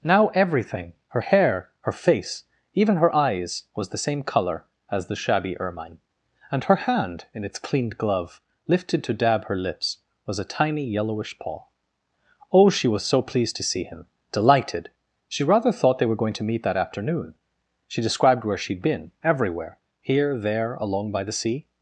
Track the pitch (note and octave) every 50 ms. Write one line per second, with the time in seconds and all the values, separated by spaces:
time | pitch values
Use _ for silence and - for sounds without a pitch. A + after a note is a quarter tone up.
0 | - D3+ F3+ G#3 A3 - - F#3 G3 F3+ D#3+ B2+ G2+ - - G2 E2+ E2+ - _
1 | _ _ - B2 - - F#3+ G3 F#3 C3 G2 F#2 - _ _ _ - - G#2 -
2 | - F3+ D3+ G#2 - - - - _ _ _ _ _ _ _ F#3+ G#3+ G#3+ G3+ D#3+
3 | D#3+ E3 - D3+ C#3+ C3 G#2 F2+ F2+ F2 - - _ _ _ - G2+ - - -
4 | - D3 C#3+ C#3+ C#3 - - A2+ F#2 F2+ E2 D#2+ _ _ _ _ _ _ G2+ G2
5 | F#2 - G#2 - - - A2 G2 F2+ F#2+ F2 - F#2 F#2 F2 E2+ D#2+ E2 E2 -
6 | _ _ _ _ _ _ _ _ _ - D3 C3 - - G3 - - - B3 A3
7 | A#2+ F2+ F2 E2 - _ _ A2 G2+ G2 - - - - - C#3 B2 A2+ - -
8 | A#2 G#2+ G2 F#2 F2 E2 - _ _ _ _ _ _ - E3+ F#3 - - - D#3
9 | - - B2 G#2+ A#2+ A2+ A2+ G#2+ - - G2+ F#2 F#2 F2+ D#2+ _ - - - _
10 | _ _ _ _ _ - G2+ G2+ G2 - - - D3+ D#3 D3+ D3+ C#3+ B2 G#2 G#2
11 | G#2+ A2 A2 G#2+ G#2 - - _ - - D#2+ D#2+ - _ _ _ _ _ _ _
12 | _ _ _ _ _ _ _ _ - _ - F#3 G3 G3 F#3+ - - B2 G#2+ G2+
13 | - - - C3 B2 - - B2 A#2+ A2 - - - - - F#2 E2+ - E2 E2
14 | D#2+ _ _ _ _ _ - G#2 G#2 B2 C#3 C3 - - - E2+ E2+ - _ _
15 | _ _ _ _ _ _ - - D3 C#3+ G3 A#3 A3+ B3+ - - - C3 C3 -
16 | C3 A2+ A2+ G#2 A#2 A2 G#2+ - A2 G#2+ A2+ A2+ - G2+ F#2 - - - - G#2
17 | G2+ C#3 F3 D3 F2+ D#2 D2+ _ _ _ _ _ _ _ _ _ _ _ - -
18 | A2+ A2+ - - - C3 B2+ A#2+ A2 G#2+ G2 F2+ - - G2+ F2+ F#2 D#3 C#3+ F2
19 | D#2+ E2+ _ _ - D#3+ D#3+ C3+ A#2 F#2+ E2 E2+ D#2+ E2 - _ _ _ _ _
20 | _ - C3+ C#3+ C#3+ C#3+ C#3 A#2 G2+ G#2 G#2+ A2+ A2+ A#2 C3 - G#2+ G2+ F#2+ G2
21 | G#2 G#2+ G2+ G2 G2 G2+ - - - A2+ A#2 D3 - _ _ _